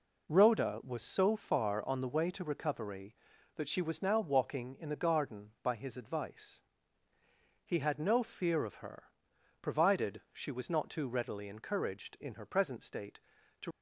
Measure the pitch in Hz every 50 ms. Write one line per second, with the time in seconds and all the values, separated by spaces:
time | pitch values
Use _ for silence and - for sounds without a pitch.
0 | _ _ _ _ _ - 151 180 208 226 226 160 120 104 104 113 - 131 123 117
1 | - - - - 185 202 220 214 - - 160 135 113 104 101 107 - - 135 131
2 | 127 127 131 156 165 180 175 - 180 151 143 - - 156 135 - 113 101 98 95
3 | 98 104 - _ _ - - - _ _ _ - 151 - - 185 170 156 156 -
4 | 196 190 214 220 202 151 139 135 120 - - 131 120 127 135 - 170 147 151 -
5 | - 170 165 156 143 - 110 101 104 107 _ _ _ 127 120 104 127 135 110 131
6 | 107 - 160 156 127 87 - - - - - - _ _ _ _ _ _ _ _
7 | _ _ _ _ _ _ _ _ _ _ _ _ _ _ 180 151 131 151 143 147
8 | 151 185 226 254 233 - - - 185 170 170 156 123 104 - - - 107 - -
9 | - - _ _ _ _ _ _ _ _ _ _ - 156 120 147 160 190 202 156
10 | 117 101 101 104 _ _ _ - - 151 123 123 123 - 165 156 - - - 160
11 | 147 123 117 127 120 - 107 101 104 101 101 110 - - 208 190 143 101 95 104
12 | - - - _ - 131 104 110 107 - - 190 190 - 127 - - - - 117
13 | 101 107 _ - _ _ _ _ _ _ _ _ - 170 - _